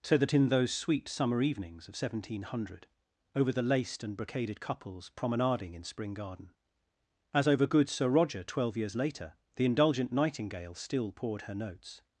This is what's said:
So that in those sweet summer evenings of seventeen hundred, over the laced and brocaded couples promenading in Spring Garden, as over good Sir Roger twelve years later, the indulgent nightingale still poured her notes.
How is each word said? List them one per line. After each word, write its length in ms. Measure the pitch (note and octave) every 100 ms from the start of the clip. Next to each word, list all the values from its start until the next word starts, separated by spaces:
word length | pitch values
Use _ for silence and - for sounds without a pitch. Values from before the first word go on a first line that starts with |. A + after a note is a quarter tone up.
So 140 | - D3+
that 160 | C3+
in 140 | C#3+ C3+
those 260 | C3 B2
sweet 340 | - - D3 -
summer 340 | - B2+ A#2+
evenings 460 | C#3+ A#2+ F2 E2 -
of 80 |
seventeen 460 | - B2 A2 - G#2+
hundred, 460 | G2 A#2+ G2+ F2 - _ _ _ _
over 160 | C#3 C3
the 100 | B2+
laced 420 | B2 C3+ A#2 -
and 140 | G#2+ G2+
brocaded 420 | G#2+ C3+ A2 G#2
couples 520 | - - G2+ F2+ -
promenading 600 | - B2 A#2+ B2+ B2+ F2+
in 80 | E2+
Spring 320 | D#2+ - G#2
Garden, 340 | G2+ G2+ F#2 F2+ _ _ _ _ _ _ _ _
as 120 | C#3+ C#3+
over 200 | C#3 C#3
good 200 | D#3 C#3+
Sir 220 | - B2+
Roger 340 | C#3+ E3+ G2
twelve 320 | F2 - A#2+
years 200 | G#2+ G#2+
later, 400 | A2 D3 - D#2 - _ -
the 80 |
indulgent 460 | B2+ B2 D#3 B2+ B2
nightingale 640 | B2 D#3 - G#2+ F#2 F2
still 380 | F2 - C3+ G#2+
poured 320 | - A#2+ G#2
her 120 | -
notes. 460 | G2+ A2 F2+ - - _ _